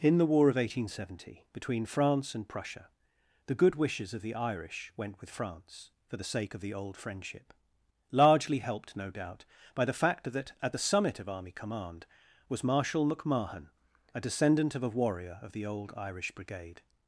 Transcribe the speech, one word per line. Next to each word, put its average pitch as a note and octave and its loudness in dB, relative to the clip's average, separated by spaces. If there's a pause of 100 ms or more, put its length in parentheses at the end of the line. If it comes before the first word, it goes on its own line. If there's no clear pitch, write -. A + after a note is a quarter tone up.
In D#3 8
the E3+ 8
War D3+ 8
of B2 2
eighteen A#2+ 0
seventy, - -12
between A#2 -2
France C#3+ 2
and A2 -6
Prussia, - -10 (580)
the C3+ -4
good F3+ 6
wishes A#2+ -2
of G2+ -8
the A2 -4
Irish G#2+ -6
went G2+ -8
with - -14
France, - -10 (180)
for - -8
the G#2+ -8
sake G#2+ -4
of F#2+ -10
the G2+ -6
old G2 -8
friendship, - -10 (560)
largely D3 6
helped, A2 -6
no G2 -6
doubt, F#2 -10 (300)
by B2+ 2
the C3+ 0
fact E3 0
that C3+ -8
at C3 -2
the C3 -6
summit G3+ 2
of F#2+ -10
army F#2+ -8
command F#2+ -8 (420)
was - -4
Marshal C#3 2
MacMahon, A#2 -2 (440)
a A#2+ -4
descendant D3+ 4
of B2+ -2
a B2 0
warrior F#2+ -2
of A2+ -14
the G#2+ -6
old G#2 -6
Irish F#2+ -8
Brigade. F2 -12 (260)